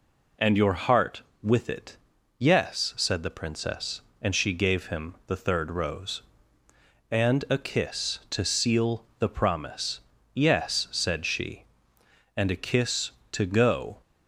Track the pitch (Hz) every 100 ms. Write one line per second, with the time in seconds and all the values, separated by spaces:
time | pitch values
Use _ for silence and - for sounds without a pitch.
0 | _ _ _ _ 110 104 101 87 - 120
1 | 73 - _ _ 107 117 - - - -
2 | _ _ _ _ 131 175 85 - - -
3 | - 90 85 - 80 78 82 - - -
4 | _ _ 104 92 104 90 98 92 - 82
5 | 78 - - 90 - 87 80 85 78 78
6 | 95 - - _ _ _ _ _ _ _
7 | _ 113 117 135 - 135 - 120 82 -
8 | - - - - 92 - 117 117 117 117
9 | _ _ 110 - 104 82 69 - - -
10 | _ _ _ 127 151 98 - - - -
11 | - 82 82 - - 80 - _ _ _
12 | _ _ _ - 98 92 - 123 120 -
13 | - _ _ - 98 104 123 73 - -
14 | _ _